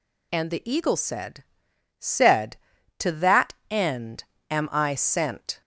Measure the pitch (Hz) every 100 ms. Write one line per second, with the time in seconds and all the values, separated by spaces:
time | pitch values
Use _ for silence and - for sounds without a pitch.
0 | _ _ _ 170 160 170 - 285 311 185
1 | - 113 95 - _ _ _ _ _ _
2 | - - 240 123 113 - _ _ _ _
3 | 185 156 180 214 - - _ 214 175 123
4 | 113 113 - _ _ 151 151 147 147 139
5 | - 180 151 104 - -